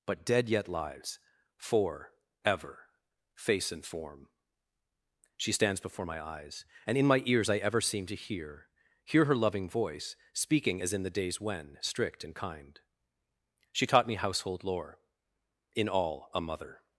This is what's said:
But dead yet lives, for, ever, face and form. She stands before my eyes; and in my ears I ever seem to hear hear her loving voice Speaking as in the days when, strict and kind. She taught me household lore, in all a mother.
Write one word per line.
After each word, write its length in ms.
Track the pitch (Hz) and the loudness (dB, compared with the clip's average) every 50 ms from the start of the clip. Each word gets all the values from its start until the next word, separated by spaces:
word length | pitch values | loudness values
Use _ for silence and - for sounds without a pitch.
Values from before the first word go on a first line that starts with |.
| _ | _
But 200 | - 98 78 82 | -4 -4 -4 0
dead 240 | - 120 123 123 110 | 2 4 4 4 4
yet 180 | 110 104 98 | 2 0 2
lives, 520 | - 87 82 78 73 69 69 - - - - _ _ _ _ _ _ _ | 0 -2 -2 -2 -4 -8 -10 -10 -12 -12 -12 _ _ _ _ _ _ _
for, 540 | _ - - 120 110 98 85 73 71 76 - _ _ _ _ _ _ _ | _ -2 2 4 4 4 4 -2 -6 -14 -18 _ _ _ _ _ _ _
ever, 440 | 107 98 - - 71 - - - _ _ _ _ _ _ _ _ _ _ | 2 2 2 -2 -14 -16 -18 -20 _ _ _ _ _ _ _ _ _ _
face 360 | - - - 107 92 - - | -4 0 2 2 2 0 -4
and 140 | 87 80 76 | -6 -8 -10
form. 440 | - - 82 80 73 73 69 69 _ _ _ _ _ _ _ _ _ _ _ _ _ _ _ _ _ _ _ _ _ _ | -10 -8 -8 -8 -10 -12 -16 -20 _ _ _ _ _ _ _ _ _ _ _ _ _ _ _ _ _ _ _ _ _ _
She 140 | - - - | -6 -2 -2
stands 300 | 101 - 110 101 95 92 | 2 4 4 2 2 -2
before 240 | - 90 - - 92 | -6 -10 -8 -6 -6
my 180 | 85 80 80 | -6 -6 -6
eyes; 440 | 76 80 80 76 73 73 - - - _ _ - - | -8 -8 -10 -10 -12 -14 -16 -16 -18 _ _ -10 -4
and 100 | 107 117 | -2 0
in 80 | 139 135 | 4 4
my 160 | 139 131 135 - | 4 4 4 4
ears 240 | 120 123 117 101 110 | 2 2 4 4 2
I 80 | 101 | 2
ever 240 | 104 98 104 107 113 | 2 0 0 0 0
seem 260 | - - - 104 95 | 0 0 -2 -4 -4
to 80 | 90 104 | -6 -8
hear 520 | - - - 110 87 78 76 73 73 - _ _ _ _ _ _ _ _ | -10 -6 -8 -6 -6 -6 -10 -12 -16 -20 _ _ _ _ _ _ _ _
hear 200 | - - 156 156 | 2 4 4 6
her 120 | 143 143 | 6 4
loving 340 | 120 110 107 98 101 95 85 | 4 4 2 2 0 -6 -2
voice 460 | - 117 107 85 73 76 - - - _ _ _ _ | -2 -2 -2 -2 -4 -8 -10 -12 -12 _ _ _ _
Speaking 480 | - - _ 156 147 - 107 90 92 | -6 0 _ 2 2 2 0 0 0
as 120 | 95 90 104 | -2 0 0
in 100 | 95 95 | -2 -2
the 80 | 95 | -2
days 280 | 90 104 95 90 87 - | -2 -2 -2 -2 -4 -4
when, 380 | 104 107 98 82 73 73 71 - | -4 -4 -4 -4 -8 -12 -14 -8
strict 460 | - - - - 113 92 - _ - | -8 -6 0 0 -2 -2 -2 _ -14
and 100 | 80 82 | -12 -8
kind. 460 | - - 92 80 76 71 71 76 - _ _ _ _ _ _ _ _ _ _ _ _ _ _ _ _ _ _ | -6 -6 -6 -6 -8 -14 -18 -20 -20 _ _ _ _ _ _ _ _ _ _ _ _ _ _ _ _ _ _
She 160 | - - 135 | -2 -2 2
taught 200 | - - 127 113 | 6 6 6 6
me 80 | 117 113 | 6 -2
household 500 | 95 - 101 92 - - 98 92 92 - | 0 0 0 0 -2 -2 -4 -6 -4 -2
lore, 340 | 95 92 87 78 71 - _ _ _ _ _ _ _ _ _ _ _ _ _ _ _ _ | -2 -2 -2 -4 -8 -14 _ _ _ _ _ _ _ _ _ _ _ _ _ _ _ _
in 100 | 113 104 | -2 -2
all 420 | 104 95 95 90 80 76 67 - - - | 2 2 0 0 0 -2 -6 -10 -4 -4
a 80 | 90 | -4
mother. 400 | 85 82 80 - 78 76 - - _ _ _ | -2 -2 -6 -8 -8 -14 -16 -20 _ _ _